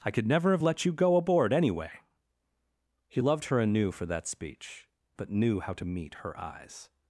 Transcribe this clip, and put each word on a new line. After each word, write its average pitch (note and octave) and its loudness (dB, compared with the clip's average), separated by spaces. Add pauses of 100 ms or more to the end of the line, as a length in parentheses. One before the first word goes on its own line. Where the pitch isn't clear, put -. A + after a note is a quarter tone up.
"I G#2+ -2
could A#2 0
never E3 2
have E3 2
let D#3+ 0
you F3+ 2
go F3+ 4
aboard, E3+ 4
anyway!" G2 2 (1160)
He C3 -2
loved D3 0
her B2+ 2
anew G#2+ 2
for - -8
that E2+ -6
speech, - -14 (280)
but - -10
knew G#2 2
how - -8
to G2+ -10
meet F2 -8
her - -10
eyes. - -14 (200)